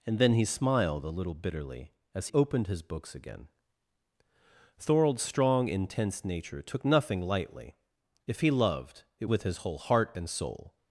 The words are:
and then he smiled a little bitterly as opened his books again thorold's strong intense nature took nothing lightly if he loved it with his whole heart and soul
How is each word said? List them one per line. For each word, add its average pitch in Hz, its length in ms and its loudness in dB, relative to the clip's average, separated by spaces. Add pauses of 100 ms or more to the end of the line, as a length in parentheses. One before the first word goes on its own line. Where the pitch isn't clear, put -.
and 110 120 0
then 120 160 6
he 113 120 6
smiled 98 600 0
a 78 60 -4
little 87 240 -4
bitterly 73 560 -8 (220)
as 98 200 -6
opened 139 340 2
his 87 160 -6
books - 320 -10
again 65 340 -14 (1300)
thorold's 151 440 4
strong 131 480 2
intense 95 560 -2
nature 85 360 -6
took - 240 -8
nothing 139 360 2
lightly 90 540 -4 (520)
if - 140 -4
he 156 100 4
loved 92 540 0 (140)
it 107 80 -4
with 107 160 2
his 90 140 -2
whole 82 200 -6
heart 117 380 2
and 87 140 -6
soul 50 480 -8 (140)